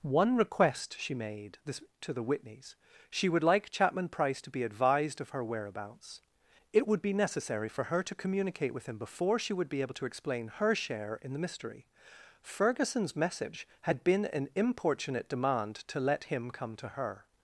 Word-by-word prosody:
One 170 - +5
request 195 - +4
she 145 - -3
made, 105 -5 -8
this - - -5 0.2
to - - -5
the 120 - -4
Whitneys, 125 -1 -4 0.4
she 190 - +2
would 170 -1 +3
like 190 +5 +6
Chapman 185 -2 +2
Price 140 -4 0
to - - -14
be 130 - -3
advised 130 +6 +3
of - - -8
her 135 -3 -4
whereabouts. 105 -3 -8 0.5
It 215 - +6
would 215 0 +2
be 205 - +1
necessary 150 - 0
for 110 - -3
her 170 +2 +1
to 200 - -7
communicate 190 -1 -1
with 130 -4 -8
him 120 -3 -8
before 190 - +1
she 215 - -2
would 180 -3 0
be 140 -3 -2
able 130 -1 -4
to - - -4
explain 120 -1 -4
her 215 +2 +4
share 110 - -3
in 135 -1 -9
the 140 - -4
mystery. 180 +1 -6 0.6
Ferguson's 235 - +1
message 165 +3 -2
had 125 - 0
been 190 +3 +6
an 140 -2 -3
importunate 200 - +1
demand 125 -6 0
to 145 - -4
let 140 +3 +2
him 125 -4 -4
come 120 -3 -8
to - - -10
her. - - -6
145 Hz, 185 wpm, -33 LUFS, 120-190 Hz, 0.6 s, like